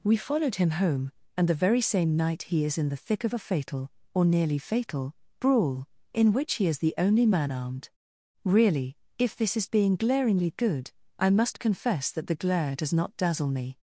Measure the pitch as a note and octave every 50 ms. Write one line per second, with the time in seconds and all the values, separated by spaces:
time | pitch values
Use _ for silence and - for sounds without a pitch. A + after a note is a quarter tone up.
0 | - G3+ A3+ G#3 - - C#4+ D#4 D#4+ C4+ - - F3+ E3 D#3 E3 F#3+ F3 C#3+ C3
1 | C3 C3+ _ - - - _ - F3 E3 E3 D3 F3+ F#3+ A#3 B3+ A3+ - - F#3
2 | E3+ D#3+ D#3 D#3+ D#3+ E3 E3 - - - F3 D#3 D3+ D3+ D3 E3 D3+ C#3+ C#3 C#3
3 | _ - A3 - - G#3+ A#3+ A3 - - F#3+ D3+ C#3 - C#3 C3+ C3 - - -
4 | - _ _ F#3 F3 F3 E3+ E3+ E3+ D3+ D3 C#3+ - - A3 B3 A#3 - - C#3
5 | C3 C3+ - _ - - _ _ - C4+ C4+ A#3+ F3 C#3 C3 C3 C#3 _ - -
6 | - _ - A3+ A3+ A3 G3+ B3+ D4+ - - - G3+ E3+ D3+ - - D#3+ - -
7 | F3+ G3+ G#3 A#3 B3 A3 F#3+ E3 D3 C#3+ C3+ B2+ B2 B2 B2+ C3 - - _ _
8 | _ _ _ _ _ _ _ _ _ F#3 F#3 A3 A#3 G#3+ D#3+ C#3 C3 B2+ - _
9 | _ _ _ - B3 A3+ - - A3+ G3+ - A3+ G3 - - G#3+ G3+ G3 F#3+ F3+
10 | A3 A#3 C4 C4+ C4 A#3 G3+ F#3 F3 E3+ - - A#3+ A3 D#3+ C3 C3 - _ -
11 | - - _ - F#3+ F#3+ G3 G3+ A#3 - - - - A3+ F#3+ - - B3 G3 C#3+
12 | C3 - - D#3+ - - E3 - - F3+ F#3 F3 D#3 C#3+ C#3 - D#3+ C#3+ E3+ E3
13 | - - _ - F#3 F3 E3 - D3 C#3 C3+ C3 B2 B2+ C3 _ _ _ _